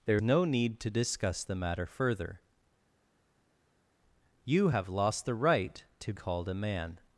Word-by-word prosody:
There 105 -1 +4
no 135 +11 +5
need 120 -7 +1
to 115 - -3
discuss 115 -5 0
the 100 - -5
matter 90 -1 -3
further. 100 -8 -2 2.1
You 175 +9 +4
have 115 - +1
lost 100 +3 0
the 125 - -1
right 145 - +2 0.2
to 110 - -6
called 90 -1 -5
a 95 - -3
man. 95 -5 -4
105 Hz, 140 wpm, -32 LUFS, 90-120 Hz, 2.1 s, no